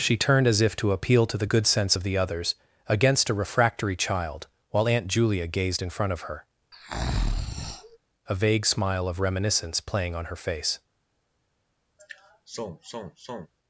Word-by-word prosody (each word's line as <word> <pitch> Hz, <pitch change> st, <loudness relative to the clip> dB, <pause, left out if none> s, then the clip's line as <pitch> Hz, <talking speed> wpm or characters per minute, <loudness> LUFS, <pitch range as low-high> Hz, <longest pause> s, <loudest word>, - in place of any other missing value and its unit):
She 120 Hz, -3 st, +3 dB
turned 135 Hz, +3 st, +4 dB
as 110 Hz, -2 st, +4 dB
if 110 Hz, -5 st, +2 dB
to 105 Hz, -3 st, +1 dB
appeal 115 Hz, +4 st, +3 dB
to 105 Hz, -, -4 dB
the 105 Hz, -, -2 dB
good 110 Hz, +1 st, +1 dB
sense 100 Hz, -3 st, +5 dB
of 95 Hz, -1 st, -4 dB
the 95 Hz, -1 st, -1 dB
others 90 Hz, -2 st, -1 dB, 0.3 s
against 135 Hz, +5 st, +4 dB
a -, -, +1 dB
refractory 105 Hz, 0 st, 0 dB
child 90 Hz, -6 st, -3 dB, 0.2 s
while 105 Hz, +3 st, +1 dB
Aunt 120 Hz, -5 st, +1 dB
Julia 100 Hz, -3 st, +1 dB
gazed 95 Hz, +1 st, -2 dB
in 95 Hz, -2 st, -6 dB
front 100 Hz, +1 st, -3 dB
of 85 Hz, -, -7 dB
her, -, -, -11 dB, 1.8 s
a 105 Hz, -, -2 dB
vague 110 Hz, +2 st, +1 dB
smile 95 Hz, -4 st, +1 dB
of 90 Hz, 0 st, -7 dB
reminiscence 95 Hz, -3 st, 0 dB
playing 90 Hz, -5 st, -4 dB
on 85 Hz, 0 st, -7 dB
her 90 Hz, 0 st, -10 dB
face. -, -, -3 dB
100 Hz, 150 wpm, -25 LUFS, 95-110 Hz, 1.8 s, sense